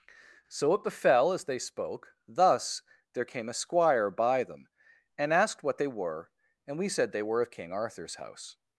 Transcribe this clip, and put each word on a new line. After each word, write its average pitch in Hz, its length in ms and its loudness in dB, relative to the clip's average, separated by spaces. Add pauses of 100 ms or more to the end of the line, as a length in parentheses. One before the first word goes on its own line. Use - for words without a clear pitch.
(480)
So 147 240 2
it 208 100 0
befell 147 480 4
as 185 140 -4
they 127 140 -4
spoke - 560 -8 (120)
thus 139 540 2 (320)
there 123 120 -2
came 117 240 -8
a 117 40 -10
squire 147 560 2
by 117 340 0
them, 73 240 -12 (500)
and 147 160 0
asked 196 300 2
what 139 140 -2
they 143 100 -2
were; 87 420 -6 (360)
and 143 140 -8
we 196 100 -4
said 120 220 0
they 104 120 -2
were 110 180 0
of 120 100 0
King 87 220 -12
Arthur's 98 440 -8
house. - 420 -16 (200)